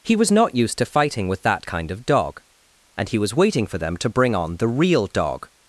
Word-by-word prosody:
He 230 - +3
was 220 -1 +3
not 225 - +4
used 120 -2 0
to 125 - +2
fighting 145 -7 0
with 95 +1 -4
that - - 0
kind 85 0 -6
of 110 +7 -11
dog, - - 0 0.5
and - - -4
he 115 - -1
was 105 +3 -2
waiting 185 - +3
for 90 - -7
them 80 +2 -5
to 125 - -2
bring 125 0 +2
on 85 -3 -3
the 115 - -1
real 150 - +2
dog. - - -4
115 Hz, 245 wpm, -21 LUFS, 95-155 Hz, 0.5 s, not